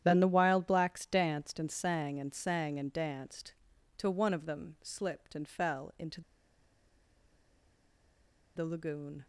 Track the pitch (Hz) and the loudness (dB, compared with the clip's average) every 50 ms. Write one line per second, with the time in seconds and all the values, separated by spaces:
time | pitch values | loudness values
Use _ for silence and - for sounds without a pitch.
0 | _ 175 175 180 185 190 180 185 185 185 190 190 180 - 190 180 180 175 _ - | _ 6 6 6 6 6 6 6 6 6 6 4 4 4 4 4 4 2 _ -8
1 | - _ - 190 180 160 151 147 143 - - - 156 151 - - - 180 170 160 | -8 _ 2 2 4 4 0 -2 -6 -8 -6 -6 -6 -6 -4 -2 -2 0 0 0
2 | 147 143 143 143 139 139 - - - 185 175 170 160 147 147 143 139 139 _ 165 | -2 -4 -4 -6 -6 -8 -8 -4 -4 -2 0 0 -2 -2 -4 -4 -6 -4 _ -2
3 | 160 151 139 135 131 - - - - - _ _ _ _ _ _ _ _ _ - | -2 -2 -4 -8 -10 -14 -14 -16 -18 -18 _ _ _ _ _ _ _ _ _ -4
4 | - 196 185 185 214 208 185 156 151 160 147 147 - 170 156 _ _ - - - | -2 -2 0 2 2 2 2 0 -4 -6 -8 -8 -8 -14 -16 _ _ -14 -8 -4
5 | 202 180 151 - _ _ - 151 147 - - - 180 165 147 135 139 - - - | -4 -4 -4 -6 _ _ -8 -8 -8 -8 -4 -2 0 0 0 -4 -8 -12 -12 -10
6 | 170 160 - - 160 _ _ _ _ _ _ _ _ _ _ _ _ _ _ _ | -10 -10 -10 -12 -16 _ _ _ _ _ _ _ _ _ _ _ _ _ _ _
7 | _ _ _ _ _ _ _ _ _ _ _ _ _ _ _ _ _ _ _ _ | _ _ _ _ _ _ _ _ _ _ _ _ _ _ _ _ _ _ _ _
8 | _ _ _ _ _ _ _ _ _ _ _ 170 165 165 170 165 160 160 147 147 | _ _ _ _ _ _ _ _ _ _ _ -6 -4 -4 -4 -4 -4 -6 -6 -6
9 | 147 143 147 151 131 | -8 -10 -12 -12 -14